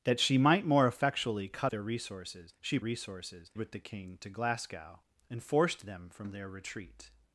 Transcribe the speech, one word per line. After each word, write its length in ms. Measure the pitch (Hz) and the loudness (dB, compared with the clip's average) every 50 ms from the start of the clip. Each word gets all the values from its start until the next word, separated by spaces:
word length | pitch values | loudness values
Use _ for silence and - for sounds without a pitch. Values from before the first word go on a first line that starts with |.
| _ | _
That 160 | 127 120 120 | 2 2 4
she 180 | - - 135 131 | 4 4 6 8
might 260 | 135 147 165 202 - | 8 8 8 6 6
more 220 | 165 143 143 131 | 4 6 6 6
effectually 600 | 123 - - 139 139 - - - 123 107 104 98 | 6 4 2 0 0 2 0 -2 -2 -2 -2 -4
cut 240 | 98 - - - | -6 -4 -2 -2
their 140 | 131 113 104 | 0 0 -2
resources, 720 | 101 107 117 117 - - 98 95 90 - - 92 85 82 _ _ | -4 -4 -4 -4 -6 -8 -10 -10 -12 -12 -14 -14 -16 -20 _ _
she 180 | - - 151 127 | -6 -2 -2 0
resources 720 | 107 113 117 - - - 95 90 87 - - 87 82 - _ | 0 -2 -4 -4 -6 -10 -12 -12 -12 -14 -14 -16 -20 -14 _
with 160 | 107 110 - | -8 -8 -6
the 60 | - 101 | -6 -12
king 380 | _ - 113 101 95 92 92 - | _ -10 -12 -10 -10 -12 -14 -14
to 100 | - 101 | -16 -14
Glasgow, 720 | 98 110 117 120 120 117 - - - 85 80 82 85 - _ _ _ _ _ _ | -6 -2 -2 -2 -2 -2 -4 -12 -12 -14 -12 -16 -18 -20 _ _ _ _ _ _
and 140 | 120 117 | -12 -12
forced 420 | - - 147 147 170 170 - - - | -6 0 4 4 4 4 0 -6 -10
them 240 | 101 98 87 87 87 | -12 -12 -12 -12 -16
from 200 | - - 104 101 | -14 -12 -10 -10
their 180 | 98 101 98 95 | -8 -8 -10 -10
retreat. 640 | 95 95 - - - 113 92 - - - - - - _ _ _ | -12 -12 -12 -10 -10 -10 -12 -12 -18 -20 -20 -20 -20 _ _ _